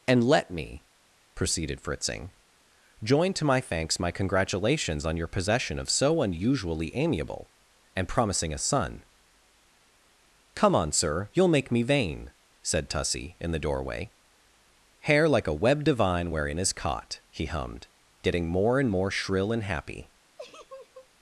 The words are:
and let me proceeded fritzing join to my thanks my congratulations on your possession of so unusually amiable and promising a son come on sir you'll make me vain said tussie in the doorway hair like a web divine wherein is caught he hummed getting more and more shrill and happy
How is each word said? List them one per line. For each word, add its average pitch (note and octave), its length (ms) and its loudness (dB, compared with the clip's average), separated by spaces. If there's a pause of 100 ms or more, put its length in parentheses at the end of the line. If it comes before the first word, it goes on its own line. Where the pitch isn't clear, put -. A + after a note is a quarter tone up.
and B2+ 160 6
let C3+ 280 4
me C2 340 -8 (500)
proceeded D#2 460 -4
fritzing C2 500 -6 (720)
join D3+ 300 2
to D#3 120 -4
my C3 160 2
thanks D#2+ 380 -2
my F2 120 0
congratulations F#2+ 920 0
on D#2+ 120 0
your E2 100 -4
possession G2 520 -2
of C2+ 100 -6
so D#3 320 2
unusually F2+ 760 0
amiable F#2+ 560 -2 (440)
and F#2 120 -2
promising F#2 460 0
a C#2+ 40 -6
son C2+ 480 -2 (1500)
come G3+ 200 4
on E2 160 2
sir E2+ 420 0
you'll F#3 140 4
make D3 240 4
me A#2+ 120 2
vain F#2 500 -2 (280)
said D2+ 280 -2
tussie C#2 500 -4
in E2+ 120 -4
the D#2+ 80 0
doorway C2+ 520 -4 (880)
hair D#3 300 4
like A#2 180 4
a D#2+ 60 0
web B2 300 2
divine F#2 480 2
wherein D2+ 300 -2
is F#2+ 140 0
caught - 560 -6
he - 160 -6
hummed B1 420 -8 (360)
getting E2+ 240 0
more G2+ 320 2
and C3+ 100 2
more F#2+ 220 0
shrill G2 420 -2
and A#2 100 -4
happy C2+ 480 -8 (1120)